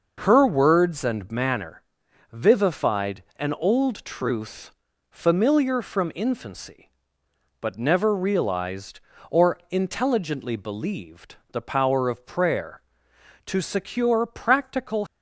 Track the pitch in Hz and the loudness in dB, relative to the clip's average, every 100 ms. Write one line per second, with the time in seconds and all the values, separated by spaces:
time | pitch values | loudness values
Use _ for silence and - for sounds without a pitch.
0 | _ - 190 254 269 139 143 165 175 151 | _ -4 6 6 6 4 4 6 2 0
1 | 127 110 95 113 131 120 82 - _ _ | -4 -4 -6 -4 -2 -2 -6 -14 _ _
2 | _ _ _ 113 156 226 196 - 127 104 | _ _ _ 0 4 4 2 0 0 0
3 | 101 95 _ - 147 147 180 247 269 208 | -2 -6 _ -8 -6 -2 0 2 0 -4
4 | - - 120 113 110 - - _ _ _ | -14 -6 -4 -4 -6 -14 -20 _ _ _
5 | _ - 170 175 233 302 262 254 202 202 | _ -2 0 2 4 2 2 -2 -4 -4
6 | 170 - 240 254 107 87 - 78 _ _ | -2 -4 -4 -4 -8 -14 -18 -20 _ _
7 | _ _ _ _ _ _ 110 95 127 180 | _ _ _ _ _ _ -8 -2 2 2
8 | 214 202 190 196 113 90 90 95 95 - | 2 0 0 0 0 -2 -2 -6 -10 -20
9 | _ - - 165 175 - _ 190 185 - | _ -20 -2 2 2 2 _ -4 -4 -2
10 | 262 240 151 143 120 110 107 104 160 180 | 0 0 -2 -6 -4 -6 -6 -6 -6 -6
11 | 85 82 - - _ 120 - 139 135 135 | -10 -18 -20 -20 _ -8 -4 0 2 2
12 | 127 117 - - 180 113 80 - _ _ | 0 -4 -8 -2 0 0 -6 -16 _ _
13 | _ _ - - - 190 - 196 - 240 | _ _ -20 -20 -6 -4 -2 -6 -6 -2
14 | 240 226 233 - - 269 - 262 - 214 | 0 2 -2 -4 2 2 2 -8 -4 -6
15 | 202 _ | -6 _